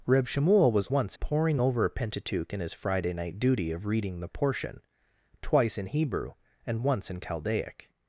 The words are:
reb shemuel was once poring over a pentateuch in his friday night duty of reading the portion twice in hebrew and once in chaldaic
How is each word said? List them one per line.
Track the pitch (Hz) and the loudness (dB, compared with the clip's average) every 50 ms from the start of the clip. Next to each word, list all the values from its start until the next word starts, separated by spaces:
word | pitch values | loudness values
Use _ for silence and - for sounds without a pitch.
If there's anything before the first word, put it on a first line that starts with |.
| - | 4
reb | - 131 135 127 | 4 4 4 4
shemuel | - - 139 143 175 208 208 160 123 | 0 0 2 4 4 6 6 6 6
was | 107 104 98 - | 4 4 2 2
once | 135 143 117 92 | 0 0 0 -2
poring | - - - - 147 151 160 160 151 131 | -2 -4 -2 0 0 0 2 2 2 2
over | 123 135 123 120 104 | 2 2 2 2 0
a | 90 | 0
pentateuch | - - 110 107 - 104 - - 104 87 82 - - | 0 -2 -4 -2 -4 -6 -4 -2 -2 -2 -2 -4 -4
in | 98 | -6
his | 87 82 - | -4 -6 -8
friday | - - 98 95 95 87 87 | -6 -4 -2 -2 0 0 -2
night | 87 87 85 87 82 104 | -2 -2 -4 -6 -4 0
duty | 123 127 131 113 85 80 80 | 2 2 2 2 0 -2 -4
of | 85 101 | -4 -2
reading | 104 110 113 104 95 90 87 | 0 0 0 0 -2 -6 -6
the | 87 87 | -8 -8
portion | - - 143 139 131 - - - - - _ _ _ _ _ _ _ _ _ _ _ _ | -4 -2 -2 -2 -2 -2 -6 -8 -10 -14 _ _ _ _ _ _ _ _ _ _ _ _
twice | - - - 143 120 113 - | -2 2 2 2 2 2 -2
in | 107 95 | -4 -6
hebrew | - 131 151 160 131 98 80 62 64 - _ _ _ _ _ _ | -4 -2 -2 0 0 -2 -4 -4 -6 -10 _ _ _ _ _ _
and | 127 113 113 120 | -6 -4 -2 0
once | 139 135 104 - - | 0 0 0 -4 -6
in | 92 87 | -8 -8
chaldaic | - - 87 80 76 107 113 101 - - - - - _ _ _ _ | -6 -6 -6 -4 -2 -2 -2 -2 -4 -6 -10 -18 -20 _ _ _ _